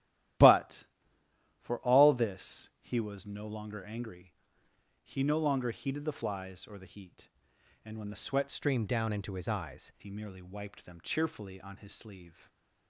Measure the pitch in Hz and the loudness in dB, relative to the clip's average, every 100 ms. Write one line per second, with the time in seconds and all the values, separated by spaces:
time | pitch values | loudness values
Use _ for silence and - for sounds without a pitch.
0 | _ _ _ _ 139 98 - - - _ | _ _ _ _ 10 10 2 -18 -20 _
1 | _ _ _ _ _ _ - 120 123 127 | _ _ _ _ _ _ -8 -4 4 8
2 | 147 127 110 92 - - - _ - 120 | 8 8 0 -2 -12 -14 -16 _ -4 -2
3 | 107 101 101 101 107 107 107 104 92 113 | -2 -6 -8 -8 -6 -6 -6 -8 -8 -8
4 | 117 90 92 _ _ _ _ _ _ _ | -8 -10 -18 _ _ _ _ _ _ _
5 | - 135 139 156 151 135 123 107 135 139 | -10 -2 0 2 2 2 0 -4 -4 -2
6 | 151 - 110 98 95 92 - 101 95 104 | -4 -2 -2 -2 -6 -10 -12 -12 -12 -14
7 | 92 - - _ _ _ _ _ 110 110 | -16 -18 -20 _ _ _ _ _ -10 -6
8 | 104 104 - 139 139 - 147 131 104 117 | -6 -6 -2 0 0 -2 0 0 0 0
9 | 113 104 98 92 98 101 78 65 - _ | 0 -2 -4 -4 -2 -4 -4 -10 -12 _
10 | 101 104 107 92 90 101 101 - - 85 | -10 -8 -8 -10 -10 -10 -10 -12 -16 -12
11 | - - 160 - 98 92 98 95 101 - | -4 0 0 -4 -10 -10 -12 -12 -10 -10
12 | 110 98 85 82 - _ _ _ | -10 -14 -16 -20 -20 _ _ _